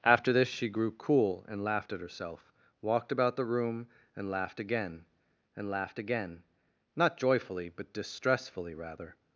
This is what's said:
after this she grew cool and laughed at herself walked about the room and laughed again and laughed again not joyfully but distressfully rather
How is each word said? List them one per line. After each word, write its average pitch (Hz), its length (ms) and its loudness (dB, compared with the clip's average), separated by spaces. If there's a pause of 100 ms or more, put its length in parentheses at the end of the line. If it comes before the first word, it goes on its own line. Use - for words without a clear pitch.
after 120 300 6
this 127 140 6
she - 220 -4
grew 110 220 0
cool 104 560 2
and 101 160 -6
laughed 107 300 -2
at 95 60 -6
herself 87 520 -10 (300)
walked 113 300 0
about 123 240 2
the 131 100 -2
room 117 420 -2 (280)
and 101 160 -4
laughed 95 280 -4
again 98 460 -4 (500)
and 104 160 -6
laughed 95 280 -4
again 104 440 -4 (520)
not 165 220 2
joyfully 104 520 0
but - 240 -12
distressfully 98 800 -4
rather 80 440 -12 (180)